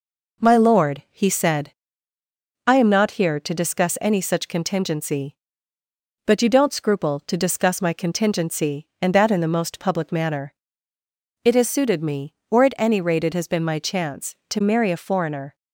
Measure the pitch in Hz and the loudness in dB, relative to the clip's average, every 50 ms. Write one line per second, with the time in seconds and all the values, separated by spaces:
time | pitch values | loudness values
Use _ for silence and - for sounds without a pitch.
0 | _ _ _ _ _ _ _ _ 220 226 240 233 220 226 233 196 156 143 139 143 | _ _ _ _ _ _ _ _ 4 6 6 6 6 6 6 4 4 0 -2 -8
1 | _ _ _ - 202 190 - - - 170 156 147 143 - _ _ _ _ _ _ | _ _ _ 0 0 0 0 2 0 0 0 0 -4 -8 _ _ _ _ _ _
2 | _ _ _ _ _ _ _ _ _ _ _ _ _ - 254 269 240 208 202 196 | _ _ _ _ _ _ _ _ _ _ _ _ _ 2 4 4 6 4 4 4
3 | 208 208 - - 196 165 151 147 _ - 170 165 175 - - - 180 170 - - | 2 0 0 -2 -2 -2 -2 -4 _ -6 -4 -4 -4 -4 -2 -2 -2 -2 -2 -4
4 | - 214 214 190 180 - 185 170 - _ - 170 165 - - 190 190 - 160 151 | -2 -2 -2 -2 0 -2 -2 -4 -4 _ -6 -6 -4 -2 -4 -4 -2 -4 -4 -6
5 | - - 156 139 135 143 _ _ _ _ _ _ _ _ _ _ _ _ _ _ | -4 -4 -4 -4 -6 -8 _ _ _ _ _ _ _ _ _ _ _ _ _ _
6 | _ _ _ _ _ - 214 - 233 233 214 262 285 285 - - - 220 208 - | _ _ _ _ _ 0 0 2 2 4 4 4 4 2 -2 -4 -2 -2 -2 0
7 | - 151 143 143 _ - - 170 185 175 - - - 185 180 - 185 170 165 - | -2 -4 -4 -4 _ -6 -4 -2 -2 -2 -2 0 0 -2 0 0 -4 -4 -4 -2
8 | - 170 170 - 220 214 208 185 165 165 - - 165 147 143 143 - _ _ _ | -6 -6 -2 -2 -2 -2 0 -2 -4 -4 -4 -4 -4 -4 -4 -6 -12 _ _ _
9 | - 185 185 196 208 220 214 175 165 160 165 170 170 - - - - 196 170 170 | -2 2 4 4 4 4 2 0 0 0 -2 -2 -4 -4 -10 -4 -4 -4 -2 -2
10 | 156 _ 175 160 160 160 151 139 139 143 _ _ _ _ _ _ _ _ _ _ | -4 _ -4 -4 -2 -4 -4 -6 -8 -10 _ _ _ _ _ _ _ _ _ _
11 | _ _ _ _ _ _ _ _ _ 233 233 247 240 - - 285 277 233 190 151 | _ _ _ _ _ _ _ _ _ 2 4 4 2 2 0 -2 0 0 0 -2
12 | 160 151 143 139 139 147 _ _ _ _ 214 233 269 277 - - 220 226 226 196 | -2 -4 -6 -6 -8 -12 _ _ _ _ 4 4 4 4 2 0 0 0 0 0
13 | 170 175 165 160 165 160 160 175 165 - 185 165 165 165 156 156 - - - 185 | 0 0 0 0 0 -2 -2 -4 -4 -2 -2 -2 -2 -2 -4 -4 -6 -4 -4 -4
14 | 170 147 135 - - - - _ _ _ - 214 208 202 220 233 233 196 170 165 | -4 -6 -8 -10 -12 -14 -14 _ _ _ -4 -2 0 0 2 0 0 0 -2 -4
15 | - - 190 190 175 156 147 139 139 147 _ _ _ _ | -4 -4 -4 -2 -2 -4 -6 -8 -10 -12 _ _ _ _